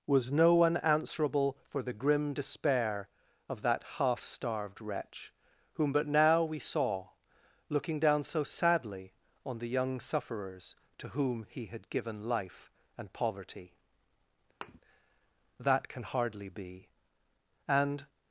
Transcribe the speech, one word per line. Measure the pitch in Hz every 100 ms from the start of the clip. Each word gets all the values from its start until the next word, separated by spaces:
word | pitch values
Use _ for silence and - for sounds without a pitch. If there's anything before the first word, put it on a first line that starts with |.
| -
Was | 139 120
no | 143 165
one | 170 165 170
answerable | 160 156 151 - 147 147 139 - _
for | 143
the | 120
grim | 107 139 147 147
despair | 143 135 - 147 127 113 104 98 _ _ _ -
of | 117
that | 120 120 - -
half | 135 120
starved | - - 127 110 101 98
wretch, | 107 101 - - - _ _ _ _
whom | - 147
but | 139 143
now | 147 156 165
we | 160 156
saw, | - 160 123 95 - _ _ _ _ _ _
looking | 147 156 156
down | 151 147
so | 147 160
sadly | 143 - 170 170 117 98 95 _ _ _
on | 139 117
the | 117
young | 127 131 131
sufferers | - 151 - 110 95 92 - - _ -
to | 110
whom | 110 135 117 107
he | 143 104
had | 110 -
given | 135 110 107
life | 110 117 95 - - _ _ -
and | 104
poverty? | - 117 95 92 101 90 _ _ _ _ _ _ _ _ _ - - _ _ _ _ _ _ _ _
That | 135 135 -
can | -
hardly | 107 131 120 104 98
be. | 90 90 92 - _ _ _ _ _ _ _ -
And | 139 143 143 - _ _